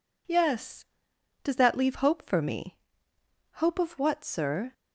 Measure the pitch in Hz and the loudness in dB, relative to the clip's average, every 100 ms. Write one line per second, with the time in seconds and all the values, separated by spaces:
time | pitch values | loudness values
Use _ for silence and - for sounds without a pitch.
0 | _ _ - 339 330 233 - - - _ | _ _ 0 2 2 0 -6 -18 -20 _
1 | _ _ _ _ - 262 247 - 262 262 | _ _ _ _ -4 4 4 4 -2 2
2 | 277 330 - 170 147 113 - _ _ _ | 0 0 -2 -2 0 -6 -8 _ _ _
3 | _ _ _ _ _ - 330 330 330 - | _ _ _ _ _ -2 -2 0 -4 -2
4 | 294 - - - 143 156 254 _ _ | -2 -2 -8 -4 -2 -2 -6 _ _